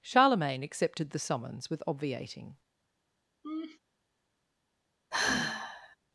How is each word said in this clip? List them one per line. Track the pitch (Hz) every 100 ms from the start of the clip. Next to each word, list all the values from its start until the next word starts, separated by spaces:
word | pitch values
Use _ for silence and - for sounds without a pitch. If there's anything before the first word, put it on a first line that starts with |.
Charlemagne | - 254 269 226 147 131
accepted | 143 - 165 - 151
the | 151
summons | - 139 123 120 -
with | 160
obviating. | - 139 143 123 110 - - 139 _ _ _ _ _ _ _ _ 302 311 320 - _ _ _ _ _ _ _ _ _ _ _ _ _ - - - - - - - - - _